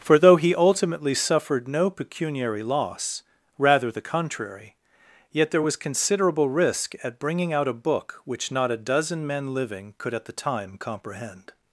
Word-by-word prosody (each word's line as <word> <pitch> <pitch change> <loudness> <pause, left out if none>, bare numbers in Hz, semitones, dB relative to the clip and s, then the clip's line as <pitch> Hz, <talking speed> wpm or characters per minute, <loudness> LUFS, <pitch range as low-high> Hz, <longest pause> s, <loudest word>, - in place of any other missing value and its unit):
For 155 - +7
though 180 +3 +11
he 175 +1 +2
ultimately 175 -6 +3
suffered 140 -3 +1
no 165 +8 +1
pecuniary 130 - -5
loss, 140 +5 -3 0.4
rather 140 -4 +5
the - - -8
contrary, 110 - -6 0.6
yet 155 0 +1
there 165 - +2
was 155 -1 +1
considerable 160 0 +1
risk 170 +7 0
at 120 -1 -8
bringing 165 +3 -2
out 145 -1 +1
a 130 - -1
book 115 +7 -3
which 125 -4 -5
not 130 -2 0
a 115 - -2
dozen 150 +7 -2
men 140 -2 -5
living 105 -6 -6
could 125 - -7
at 115 - -5
the - - -15
time 100 -9 -5
comprehend. 105 -3 -11
140 Hz, 165 wpm, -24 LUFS, 120-160 Hz, 0.6 s, though